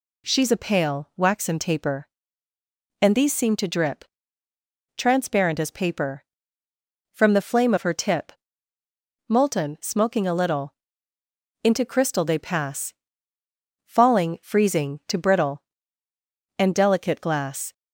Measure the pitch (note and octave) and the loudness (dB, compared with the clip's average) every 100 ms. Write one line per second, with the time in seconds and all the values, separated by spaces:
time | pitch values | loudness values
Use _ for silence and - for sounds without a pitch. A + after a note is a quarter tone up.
0 | _ _ - - B3 A#3 - G3 D3+ C#3+ | _ _ -4 -2 0 0 0 0 0 -4
1 | D3+ - F#3 G#3 - D#3+ - D#3 D3 C#3 | -10 -2 -2 0 -4 -4 -2 -2 -2 -6
2 | - _ _ _ _ _ _ _ _ _ | -10 _ _ _ _ _ _ _ _ _
3 | G3+ G#3 C#4+ - A3+ G#3+ F#3+ F3 D3+ - | 2 4 2 0 0 0 -2 -2 -2 -4
4 | - _ _ _ _ _ _ _ _ - | -16 _ _ _ _ _ _ _ _ -4
5 | B3 C4 - G#3 F3+ D#3 D#3 - F3+ - | 0 0 0 0 0 -2 -6 -4 -4 -2
6 | C#3+ C3+ _ _ _ _ _ _ _ _ | -6 -6 _ _ _ _ _ _ _ _
7 | _ - G#3+ G3+ - A#3 B3 F#3+ F3+ E3 | _ 2 4 4 2 0 2 0 -2 -4
8 | - E3 - _ _ _ _ _ _ _ | -2 -4 -6 _ _ _ _ _ _ _
9 | _ _ _ A3+ C#4+ G3+ D3 D3+ - G#3 | _ _ _ 0 2 0 -4 -8 -6 -2
10 | A3+ A#3 F#3+ E3+ F3+ D3 C#3 _ _ _ | 0 0 -2 0 0 -2 -6 _ _ _
11 | _ _ _ _ _ _ A3+ A3+ B3 B3+ | _ _ _ _ _ _ 0 2 0 0
12 | C4 - D#3+ D#3+ - E3+ C#3 C#3+ - _ | 0 0 -2 -2 -2 -6 -4 -8 -12 _
13 | _ _ _ _ _ _ _ _ _ - | _ _ _ _ _ _ _ _ _ 4
14 | B3 A3+ E3 E3 - G#3 G#3 F3 C#3+ C#3+ | 4 4 0 -6 -2 2 2 0 -2 -8
15 | - F3+ F#3+ F#3+ C#3+ C#3 _ _ _ _ | -8 -2 0 2 0 -4 _ _ _ _
16 | _ _ _ _ _ - F#3+ F#3 G3+ F#3 | _ _ _ _ _ 0 0 4 2 2
17 | - D#3 E3 D3+ C#3 C3+ - _ _ | -2 -4 -2 -4 -4 -8 -12 _ _